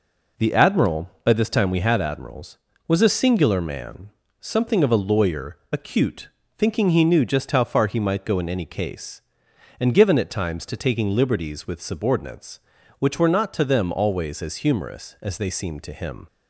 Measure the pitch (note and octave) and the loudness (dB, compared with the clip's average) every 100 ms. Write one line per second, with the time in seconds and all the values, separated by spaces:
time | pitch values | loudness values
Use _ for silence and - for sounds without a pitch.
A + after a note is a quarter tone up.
0 | _ _ _ _ A2+ G#2+ E3 G3+ G#2 D#2 | _ _ _ _ 0 4 4 4 0 0
1 | F2+ _ - A2+ A2 - F#2+ F#2 G#2 A2+ | -6 _ 0 2 2 0 0 0 0 0
2 | D#2 C#2 A#1+ A#1+ - - _ _ - E3 | -2 -6 -10 -14 -16 -20 _ _ -2 2
3 | A3 - B3+ A3+ C3+ F#2+ E2 C#2 A#1 - | 2 4 2 4 2 2 -2 -6 -10 -14
4 | G#2 _ _ _ - G#3+ A#3 G#3 C#3 A2+ | -18 _ _ _ -4 -2 0 2 4 2
5 | F#2+ G#2+ G2+ D2+ C2+ - _ - - A3+ | 2 2 2 0 -8 -14 _ -8 -2 0
6 | A2 - - _ _ _ A3 A3 G3 E3 | 0 -2 -20 _ _ _ 0 2 2 4
7 | D#3+ E3+ A2+ C3+ - C#3 A#2+ B2+ G#2+ A#2 | 4 4 2 -2 0 0 2 0 0 0
8 | G2+ G2 - F#2+ E2+ F2+ D#2+ - E2 - | 0 -2 -2 -2 -2 -4 -6 -6 -8 -8
9 | - - _ _ _ _ - _ B2 C3 | -16 -18 _ _ _ _ -20 _ 2 4
10 | G#3 D3 E2 - F2 E2+ - A2+ C3 A#2 | 6 4 0 -2 -4 -4 -8 -4 -2 0
11 | G#2 G#2 C3 A2 D#2+ D2 - F2 - E2 | 0 2 2 0 -4 -8 -8 -10 -8 -4
12 | A2+ B2+ C#2 A1+ - - _ _ _ _ | -2 -2 -4 -14 -18 -20 _ _ _ _
13 | C#3+ - E3 F#3 A3 - C3+ C3 F2+ - | -4 0 2 2 -2 -4 0 0 0 -2
14 | G#2+ F#2 D#2 - E2 - D3 A#2 B1 G1+ | -2 -2 -4 -6 -10 -4 -2 -2 -4 -12
15 | - _ G2+ - G2 - F2+ D2 - D2 | -18 _ -10 -6 -6 -4 -8 -8 -12 -10
16 | D#2+ A1+ - _ | -10 -10 -16 _